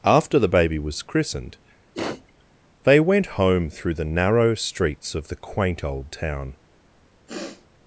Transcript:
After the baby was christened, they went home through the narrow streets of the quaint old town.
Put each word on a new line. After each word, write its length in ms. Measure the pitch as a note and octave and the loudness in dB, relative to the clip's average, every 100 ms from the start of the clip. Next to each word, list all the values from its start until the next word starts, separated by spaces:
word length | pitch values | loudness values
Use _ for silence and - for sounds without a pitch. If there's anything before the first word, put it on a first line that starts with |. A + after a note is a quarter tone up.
After 360 | G2+ C3+ - D3 | 4 2 4 2
the 80 | G2 | 4
baby 320 | F#2 E2 D#2 | 4 2 0
was 240 | D2+ - | -6 -8
christened, 540 | - D#3 D3+ C#2 A#1+ - _ _ _ - - - _ _ _ _ _ _ | -4 -4 -4 -8 -12 -18 _ _ _ -10 -8 -10 _ _ _ _ _ _
they 140 | - D3 | 4 6
went 400 | D#3+ G3+ G3 - | 6 2 0 2
home 300 | F#2+ F#2 D#2+ | 2 4 0
through 240 | - F2 | -4 -4
the 140 | D#2+ D#2 | -4 -2
narrow 480 | E2 F#2 A#2 A#2 | 0 2 4 2
streets 600 | A2+ - - E2 C#2+ - | 0 -6 0 -2 -2 -8
of 140 | E2 D2+ | -8 -8
the 80 | - | -12
quaint 480 | - - F#2+ E2 | -8 -2 -2 -2
old 300 | D2+ C2+ C#2 | -6 -6 -10
town. 440 | - D#2+ C#2+ C2+ - _ _ _ _ _ _ _ - - - _ _ | -8 -6 -6 -8 -14 _ _ _ _ _ _ _ -12 -12 -16 _ _